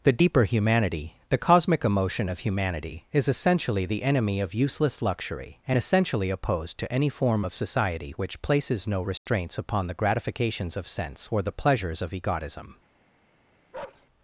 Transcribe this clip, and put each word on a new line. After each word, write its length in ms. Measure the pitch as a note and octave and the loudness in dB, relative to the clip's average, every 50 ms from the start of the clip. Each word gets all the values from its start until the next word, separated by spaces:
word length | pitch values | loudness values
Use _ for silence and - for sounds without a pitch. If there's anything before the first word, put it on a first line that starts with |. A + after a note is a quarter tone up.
| _ | _
The 200 | C#3+ B2 - | 4 4 6
deeper 240 | F3 E3+ - C#3+ A2 | 4 6 6 4 4
humanity, 720 | - A#2 A2 G#2 A2 A2+ A#2 A2 F2+ E2 D#2 D2 D2+ - _ _ _ | 4 4 2 4 4 4 4 2 0 -2 -4 -8 -10 -14 _ _ _
the 140 | C#3 B2+ - | -2 0 6
cosmic 400 | - E3+ F3 - - E3 - - | 6 6 6 6 4 2 2 2
emotion 460 | G#2+ G2+ G2 F#2+ F#2+ - - G#2+ F2+ | 2 2 2 2 0 0 -2 -2 -2
of 100 | F2+ - | -4 -2
humanity, 680 | - A2 F#2+ G2 F#2+ F#2 F2 D#2 D2+ D#2+ D#2+ E2 _ _ | -2 -2 0 0 -2 -2 -2 -4 -6 -8 -10 -12 _ _
is 160 | - D3 B2+ | 0 2 2
essentially 580 | C#3+ B2+ - - F#3 F3+ E3+ - - G#2+ G2 F#2 | 2 0 2 4 4 2 2 2 0 0 0 0
the 180 | F2 G#2+ G#2 - | 0 -2 -2 0
enemy 360 | C3+ C#3+ C3+ A2+ G#2 G2 G2 | 0 2 2 2 0 0 0
of 140 | G2+ F2 G2 | -2 -2 0
useless 460 | A2 C3+ C#3 - - D3+ C#3+ - - | 0 0 0 2 0 0 0 0 0
luxury, 580 | A#2+ G2+ F2 - - - E2 C2 C2+ - - _ _ | 0 -2 -2 -2 -6 -8 -8 -8 -10 -14 -16 _ _
and 100 | - C3 | 0 2
essentially 540 | B2 - - - F#3 F#3+ - - A2 F#2+ F#2 | 2 4 4 4 4 4 2 0 0 0 0
opposed 480 | F#2+ - - - G2 E2 D#2+ - - - | -2 -2 -2 -2 -2 -2 -2 -6 -6 -6
to 140 | - - | -6 -4
any 160 | - C3 D3 C#3+ | -2 0 0 0
form 380 | - - C3+ B2 A2+ G#2 G2+ | 0 0 0 2 2 2 0
of 80 | F#2 - | -2 -2
society 600 | - G#2 - - B2+ A2 F#2+ E2+ D#2 - C#2+ - | -2 -2 0 0 0 0 0 -2 -4 -8 -10 -6
which 260 | - F#2+ F#2 - - | -6 -6 -6 -6 -8
places 460 | - - C#3+ D3 - - C3 G2 - A2 | -2 0 0 0 2 0 -2 -2 0 -2
no 140 | G#2 F#2+ | -2 -2
restraints 540 | F2+ F#2 F#2 - _ - A#2+ G2 F2 E2+ - | -2 -4 -6 -6 _ -2 -2 -2 -2 -4 -6
upon 300 | - G2+ - A2+ G2+ F#2 | -8 -4 -2 -2 -2 0
the 80 | E2+ E2+ | -2 -2
gratifications 840 | - G#2+ G2 A2 A#2 - - - - A#2+ A2+ - - G2 E2+ - | 0 0 0 0 0 -2 -6 -4 -2 -2 -2 -2 -4 -4 -4 -4
of 120 | G2 F2 - | -6 -6 -6
sense 400 | - - F2+ C#2+ C2+ - - - | -4 -4 -6 -6 -6 -10 -6 -2
or 140 | A#2 G#2 F2+ | -2 -2 -2
the 80 | F#2+ | -2
pleasures 500 | - - - D3 C#3 A2 F#2+ E2+ D#2+ - | -6 0 2 2 2 2 0 -4 -4 -4
of 100 | F#2+ D#2+ | -4 -6
egotism. 600 | F#2+ F#2 - G#2 F2+ D#2+ D#2 C#2+ - - C2 - - _ _ _ _ _ _ _ _ _ _ _ _ _ _ _ _ _ _ _ - - C#5 B4+ _ _ _ _ _ _ | -6 -4 -2 -2 -2 -2 -4 -8 -10 -10 -12 -16 -20 _ _ _ _ _ _ _ _ _ _ _ _ _ _ _ _ _ _ _ -14 -12 -12 -12 _ _ _ _ _ _